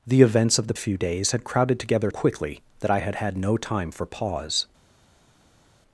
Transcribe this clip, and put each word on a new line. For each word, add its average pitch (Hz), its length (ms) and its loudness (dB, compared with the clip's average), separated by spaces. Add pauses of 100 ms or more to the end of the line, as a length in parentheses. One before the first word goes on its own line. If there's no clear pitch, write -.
The 131 160 8
events 113 340 4
of 110 80 -2
the 110 100 -4
few 98 220 -4
days 90 320 -2
had 123 140 -2
crowded 127 340 0
together 110 320 0
quickly 82 540 -4 (200)
that 101 100 0
I 101 80 2
had 98 160 -4
had 101 220 -4
no 101 200 0
time 98 320 -4
for 80 160 -8
pause. 78 640 -6 (1300)